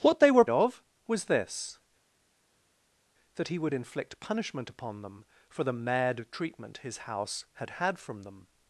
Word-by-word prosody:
What 315 - +7
they 290 -1 +11
were 240 -3 +10
of 245 +1 +3 0.3
was 225 -4 0
this, - - -1 1.6
that 170 -2 -3
he 175 +1 -3
would 155 -3 -1
inflict 120 -3 -6
punishment 205 - -4
upon 110 -4 -10
them 100 +1 -15 0.2
for 155 - -3
the 130 - 0
mad 125 0 0
treatment 160 - -8
his - - -8
house - - -5
had - - -9
had 180 +1 -1
from 100 -2 -12
them. 95 -2 -18
135 Hz, 160 wpm, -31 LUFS, -, 1.6 s, they